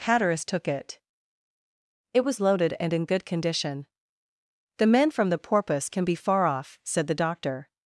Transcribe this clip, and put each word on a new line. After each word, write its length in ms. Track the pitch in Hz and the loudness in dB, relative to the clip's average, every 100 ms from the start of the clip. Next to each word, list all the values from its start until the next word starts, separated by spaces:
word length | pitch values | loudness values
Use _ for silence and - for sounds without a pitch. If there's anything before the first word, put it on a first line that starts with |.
Hatteras 440 | - 233 190 160 | 2 2 2 -2
took 220 | - 175 - | -4 -4 -4
it; 320 | 139 - - _ _ _ _ _ _ _ _ _ _ _ | -6 -8 -20 _ _ _ _ _ _ _ _ _ _ _
it 80 | 247 | 0
was 180 | 262 254 | 0 0
loaded 360 | 196 196 165 - | 0 2 0 0
and 140 | 170 | -2
in 120 | 165 | -2
good 200 | 165 185 | 0 -2
condition. 640 | - 170 165 160 151 139 139 _ _ _ _ _ _ _ _ - | -2 -4 -2 -4 -6 -8 -14 _ _ _ _ _ _ _ _ 0
"The 100 | 220 | 4
men 220 | 240 311 | 6 4
from 200 | 269 196 | 2 0
the 80 | 170 | 0
Porpoise 520 | - 214 - 143 - | 0 0 2 -4 -2
can 160 | 190 | -2
be 100 | 180 | -2
far 300 | 170 - 196 | -2 0 2
off," 340 | 175 135 143 - | 0 -2 -10 -16
said 240 | - 175 151 | -4 -2 -2
the 80 | |
doctor. 540 | 151 165 170 143 131 - _ | 0 -2 -2 -6 -6 -12 _